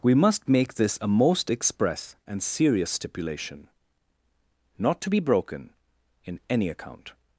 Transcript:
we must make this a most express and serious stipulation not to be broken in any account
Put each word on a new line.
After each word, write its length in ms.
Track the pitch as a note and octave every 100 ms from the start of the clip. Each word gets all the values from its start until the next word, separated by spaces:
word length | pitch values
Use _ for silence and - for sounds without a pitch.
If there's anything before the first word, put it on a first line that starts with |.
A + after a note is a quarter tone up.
we 120 | B2
must 340 | B2+ G3+ G#3 -
make 260 | C3 B2+
this 240 | - G#2+ -
a 60 | G#2
most 420 | G#2 C#3 F3+ -
express 640 | B2+ - - G2 D#2 - - -
and 140 | G2+
serious 480 | - - D#3 G#2+ F2
stipulation 760 | - - - E2 D2+ - C#2+ D#2+ _ _ _ _ _ _ _ _ _ _ -
not 220 | A#2 E3+
to 80 | G3
be 80 | G#3
broken 540 | D3+ G#2 - D2 B1+ _ _ _ _ _
in 140 | - F2 _
any 180 | B2 F#2
account 460 | D2+ - B1 - _ _